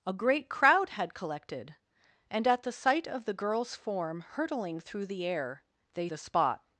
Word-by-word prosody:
A 185 - -2
great 260 +8 +2
crowd 320 +8 +7
had 180 -4 -4
collected, 150 -2 -9 0.5
and 220 +4 0
at 245 0 +5
the 250 - -3
sight 265 +6 +2
of 260 -3 -7
the 210 - -3
girl's 215 +5 -2
form 170 -6 -5
hurtling 230 - -4
through 200 +5 -7
the 190 -3 -5
air, 140 -7 -4 0.3
they 175 0 -4
the 155 -3 -6
spot. - - +1
205 Hz, 175 wpm, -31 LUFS, 170-250 Hz, 0.5 s, crowd